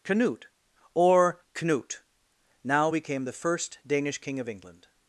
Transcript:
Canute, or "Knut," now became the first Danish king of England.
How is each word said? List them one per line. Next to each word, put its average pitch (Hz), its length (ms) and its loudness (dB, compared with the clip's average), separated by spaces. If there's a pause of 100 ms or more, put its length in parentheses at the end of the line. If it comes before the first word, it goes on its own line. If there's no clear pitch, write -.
Canute, 202 440 0 (480)
or 180 580 4
"Knut," - 500 -4 (600)
now 147 260 0
became 151 380 -4
the 127 80 -8
first - 540 -6
Danish 143 320 -2
king 135 240 -8
of 117 80 -8
England. 90 380 -16 (220)